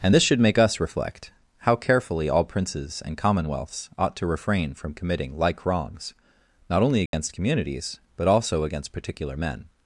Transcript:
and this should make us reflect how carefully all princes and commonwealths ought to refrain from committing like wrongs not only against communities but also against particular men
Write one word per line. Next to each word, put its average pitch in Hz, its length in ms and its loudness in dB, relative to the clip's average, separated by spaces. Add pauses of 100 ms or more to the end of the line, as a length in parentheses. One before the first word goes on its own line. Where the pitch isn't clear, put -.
and 95 140 6
this 165 100 8
should 135 160 2
make 113 200 6
us 113 200 4
reflect - 520 -6 (280)
how 117 160 2
carefully 87 540 0
all 80 160 4
princes 78 600 -6
and 78 120 -8
commonwealths 78 800 -2
ought 92 200 -2
to 92 100 -4
refrain 82 460 -2
from 76 200 -10
committing 76 440 -4
like 82 280 0
wrongs - 480 -4 (560)
not 170 140 4
only 127 180 2
against - 340 -4
communities 85 680 -4 (160)
but 87 120 0
also 95 360 2
against 78 300 -6
particular 73 440 -8
men 73 280 -6 (220)